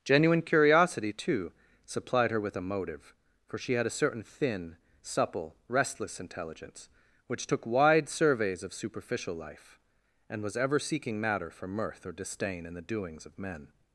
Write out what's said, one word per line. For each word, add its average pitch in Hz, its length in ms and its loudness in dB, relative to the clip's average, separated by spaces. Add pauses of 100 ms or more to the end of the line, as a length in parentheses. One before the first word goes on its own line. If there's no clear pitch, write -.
Genuine 160 380 6
curiosity, 151 720 4
too, 98 380 -2 (340)
supplied 120 460 0
her 110 100 0
with 101 160 -4
a 95 40 -2
motive, 90 520 -4 (340)
for - 100 -8
she - 160 -2
had 120 120 2
a 110 120 -2
certain 117 260 0
thin, 92 540 -4 (260)
supple, 90 540 -2 (100)
restless 117 540 -2
intelligence, 80 680 -12 (380)
which - 220 -6
took - 180 0
wide 143 420 6
surveys 110 560 2
of 92 120 -10
superficial 104 600 -6
life, 78 440 -14 (500)
and 107 140 -8
was 104 140 -4
ever 135 220 2
seeking 123 400 -4
matter 104 300 -2
for - 180 -12
mirth 98 380 -6
or 92 60 -8
disdain 92 560 -6
in 85 80 -10
the 87 60 -8
doings 85 440 -6
of - 160 -18
men. 80 300 -10 (240)